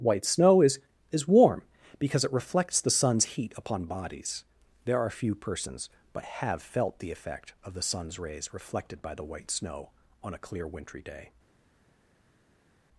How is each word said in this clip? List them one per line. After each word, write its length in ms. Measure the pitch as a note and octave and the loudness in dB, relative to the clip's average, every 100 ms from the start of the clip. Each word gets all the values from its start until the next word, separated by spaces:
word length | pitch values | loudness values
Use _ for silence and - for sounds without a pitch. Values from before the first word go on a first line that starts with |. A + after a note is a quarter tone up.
White 240 | A#2 G2+ | 2 2
snow 360 | - - F3+ F#3+ | 0 6 8 10
is 180 | C#3 - _ _ _ | 8 4 _ _ _
is 160 | D#3 C#3+ | -4 6
warm, 340 | G#3+ A#3 F#2 - _ - - | 8 8 6 -10 _ -20 -4
because 240 | C#3+ C#3 | 0 0
it 100 | C#3 | 2
reflects 480 | B2+ - F3+ F3+ - | -2 0 -2 0 0
the 80 | B2+ | 0
sun's 480 | - C3 A2+ - - | 2 4 4 0 -2
heat 160 | A2 | -8
upon 300 | - - G2+ | -8 -6 -6
bodies. 600 | E2+ F#2 F2 C#2+ - - _ _ _ _ | -4 -6 -8 -8 -10 -10 _ _ _ _
There 140 | - B2 | -2 0
are 120 | A2+ | 0
few 240 | - A2+ | -2 -2
persons 540 | G2+ - F2 - B1+ - _ _ | -2 -4 -6 -6 -10 -12 _ _
but 120 | - - - | -12 -10 -6
have 220 | B2 E2 | -4 -4
felt 340 | - B2+ A2 - | -4 -2 -2 -4
the 140 | F2+ | -10
effect 420 | D#2+ - C#2+ - - | -8 -10 -10 -14 -18
of 120 | - | -14
the 80 | F2+ | -8
sun's 340 | - F#2 E2 F2 | -6 -4 -8 -10
rays 340 | E2 D2+ - | -10 -10 -12
reflected 520 | F#2 - G#2+ - D#2+ | -14 -6 -8 -6 -12
by 100 | D#2 | -10
the 100 | D2+ | -10
white 280 | D2+ D#2 - | -10 -12 -6
snow 400 | - F#2 C#2+ C#2+ _ _ _ | -6 -6 -8 -12 _ _ _
on 100 | G#2+ | -12
a 60 | E2 | -12
clear 260 | - F2+ | -10 -8
wintry 380 | D#2 E2 - C2+ | -8 -10 -12 -14
day. 300 | - C#2+ - _ _ _ _ _ _ _ _ _ _ _ _ _ _ _ _ | -14 -16 -18 _ _ _ _ _ _ _ _ _ _ _ _ _ _ _ _